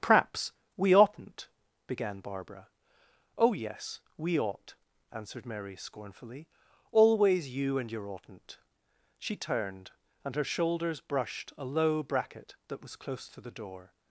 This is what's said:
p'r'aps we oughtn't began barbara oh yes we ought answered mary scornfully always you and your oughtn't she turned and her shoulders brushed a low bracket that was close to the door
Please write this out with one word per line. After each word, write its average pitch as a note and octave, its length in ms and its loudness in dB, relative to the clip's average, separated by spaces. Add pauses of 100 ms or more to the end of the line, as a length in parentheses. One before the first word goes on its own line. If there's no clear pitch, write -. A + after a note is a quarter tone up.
p'r'aps - 500 4 (260)
we F#3 180 6
oughtn't - 520 4 (380)
began G#2 360 -6
barbara G2 480 -10 (680)
oh A#3 160 4
yes A2 480 -8 (160)
we D#3+ 220 0
ought G#2+ 340 -4 (380)
answered A2 340 -12
mary G#2 300 -8
scornfully A2 720 -14 (440)
always G3+ 580 6
you C3+ 280 -2
and A#2+ 140 -4
your G#2 180 -6
oughtn't - 480 -14 (600)
she - 160 -6
turned G2 560 -4 (340)
and C3 100 -6
her D3 80 0
shoulders E3 580 -2
brushed - 540 -4
a C#3 100 -10
low D#3 360 0
bracket - 540 -4 (120)
that - 140 -10
was - 140 -16
close - 340 -10
to - 120 -18
the A2 100 -12
door F#2 420 -14 (160)